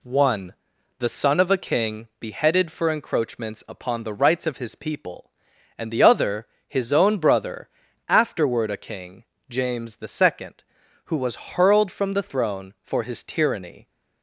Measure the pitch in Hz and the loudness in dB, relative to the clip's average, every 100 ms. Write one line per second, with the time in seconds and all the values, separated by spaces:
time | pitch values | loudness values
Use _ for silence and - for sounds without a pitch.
0 | 123 131 139 104 92 - _ _ _ _ | -2 2 2 0 -6 -16 _ _ _ _
1 | 120 - 143 156 180 190 - 127 113 107 | -4 0 2 2 2 0 0 -2 -2 -6
2 | 117 _ 113 - 156 180 175 - 165 156 | -14 _ -12 0 2 2 -2 -2 -2 -4
3 | - 127 117 - 110 107 - 98 - 117 | -2 -2 -2 -6 -8 -8 -12 -10 -6 -4
4 | 110 104 139 170 156 135 120 - 156 147 | -6 0 2 2 -4 -4 -8 -6 -6 -6
5 | - 87 _ _ _ _ _ - 113 113 | -8 -12 _ _ _ _ _ -10 -4 6
6 | 175 202 113 104 - _ _ 135 120 143 | 6 6 0 -2 -8 _ _ -4 2 4
7 | 196 208 147 120 98 92 - _ _ _ | 4 4 4 2 0 -10 -14 _ _ _
8 | - 190 233 - 143 120 107 101 - 101 | 2 2 2 0 0 2 0 -4 -6 -10
9 | 90 98 _ _ _ 120 127 120 113 - | -10 -16 _ _ _ -2 -2 -2 -6 -10
10 | 107 - 180 - 90 _ _ _ _ _ | -8 2 2 2 -16 _ _ _ _ _
11 | _ 151 127 - - - 185 208 208 - | _ -2 -2 -6 -8 2 6 6 2 -2
12 | 196 196 - 135 113 98 95 _ - 131 | -2 -2 -4 -2 -2 -4 -10 _ -4 -4
13 | 113 117 - - 151 107 90 73 113 _ | -2 -6 -6 -2 0 -2 -8 -18 _ _
14 | _ _ | _ _